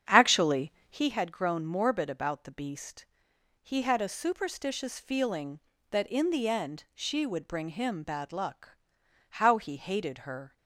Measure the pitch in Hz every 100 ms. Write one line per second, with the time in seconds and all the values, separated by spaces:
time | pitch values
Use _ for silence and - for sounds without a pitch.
0 | - 202 247 - 160 135 147 _ _ -
1 | 294 226 175 - 180 170 160 180 233 202
2 | 147 135 139 147 - 143 143 143 - -
3 | - _ _ _ _ _ - 269 254 240
4 | 196 - 330 370 381 - 277 262 254 -
5 | - 269 254 170 143 147 _ _ _ 208
6 | 196 254 339 320 220 226 143 147 - -
7 | - 294 294 170 147 170 160 160 247 180
8 | 151 147 143 175 180 - - _ _ _
9 | _ _ _ - 226 226 - 143 - 202
10 | 165 131 143 131 135 _